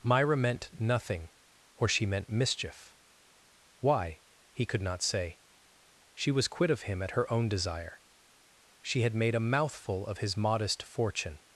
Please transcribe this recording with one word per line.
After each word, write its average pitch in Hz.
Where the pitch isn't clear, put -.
Myra 135
meant 123
nothing 110
or 117
she -
meant 98
mischief. -
Why, 104
he 123
could 104
not 92
say. 90
She -
was 135
quit 175
of 139
him 95
at 95
her 123
own 117
desire. 90
She -
had 113
made 113
a 113
mouthful 113
of 107
his 101
modest 107
fortune. 92